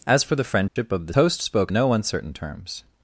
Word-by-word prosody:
As 135 +3 +5
for 140 +4 -1
the 135 - -1
friendship 110 +1 -2
of 95 -4 -3
the - - -9
host 165 +5 +3
spoke 95 -2 -1
no 125 +4 +3
uncertain 110 -2 -3
terms. - - -11
120 Hz, 215 wpm, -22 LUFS, 100-135 Hz, -, As